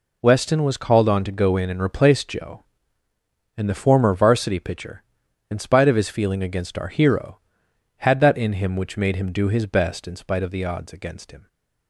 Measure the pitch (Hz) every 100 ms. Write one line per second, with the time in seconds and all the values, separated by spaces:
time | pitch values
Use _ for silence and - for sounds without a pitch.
0 | _ _ 120 131 - 156 147 131 - 113
1 | 110 101 98 98 98 95 92 92 95 -
2 | 139 135 - - - - _ _ _ _
3 | _ _ _ _ _ - 104 98 135 135
4 | 113 90 107 120 - 92 - 87 - 73
5 | _ _ _ _ _ 107 - 131 139 113
6 | 101 - 101 95 92 90 87 - - -
7 | 151 107 - - _ _ _ _ _ _
8 | 127 131 147 127 110 95 95 92 92 -
9 | 98 95 98 90 101 113 107 98 87 -
10 | - 90 - 92 92 95 90 87 87 92
11 | - 85 - 69 _ _ _ _